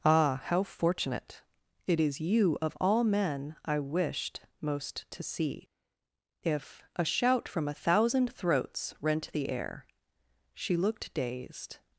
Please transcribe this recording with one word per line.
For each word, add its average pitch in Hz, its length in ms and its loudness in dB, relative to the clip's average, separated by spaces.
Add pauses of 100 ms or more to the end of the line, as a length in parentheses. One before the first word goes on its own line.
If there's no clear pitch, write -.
"Ah, 156 420 4
how 180 180 2
fortunate! - 800 -2 (420)
It 165 140 2
is 147 200 0
you 185 420 4
of 156 200 -2
all 220 220 4
men 160 520 0 (100)
I 151 140 0
wished 143 640 -2 (180)
most - 520 -4
to - 100 -12
see. - 480 -6 (720)
If" - 420 -4 (140)
A 165 80 0
shout - 440 0
from 151 200 -2
a 147 80 -4
thousand 240 580 2
throats - 680 -2
rent 156 320 0
the 143 160 -2
air. 98 380 -6 (680)
She - 240 -2
looked 202 380 -2
dazed. - 640 -6 (200)